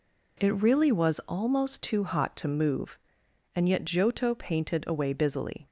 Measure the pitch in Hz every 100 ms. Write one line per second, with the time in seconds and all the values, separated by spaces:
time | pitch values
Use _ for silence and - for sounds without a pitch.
0 | _ _ _ _ 196 208 214 277 311 190
1 | 165 156 - 180 233 269 269 - - 208
2 | 190 165 139 - 147 147 156 135 - -
3 | _ _ _ _ _ 175 180 185 160 170
4 | 214 - 240 233 - 160 160 160 - 156
5 | 139 139 151 139 127 - 143